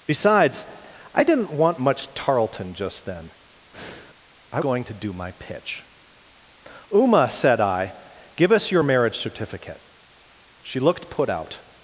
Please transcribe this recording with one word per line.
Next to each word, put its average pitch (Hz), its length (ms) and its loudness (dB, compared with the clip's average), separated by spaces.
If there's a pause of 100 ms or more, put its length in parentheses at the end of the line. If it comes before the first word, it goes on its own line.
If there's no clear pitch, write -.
Besides, 190 580 2 (480)
I - 100 4
didn't 269 280 2
want 160 280 2
much 131 340 0
Tarleton 107 600 -2
just 95 320 -8
then. 82 260 -12 (1200)
I 131 80 -4
going 127 260 -2
to 110 80 -12
do 101 180 -8
my 90 200 -10
pitch. - 540 -14 (1040)
"Uma," 202 380 6
said 120 300 2
I, 95 340 0 (420)
"give 180 160 4
us 214 200 2
your 170 120 2
marriage 127 360 2
certificate." - 640 -10 (800)
She - 180 -8
looked - 300 0
put 131 200 -2
out. 82 300 -8 (240)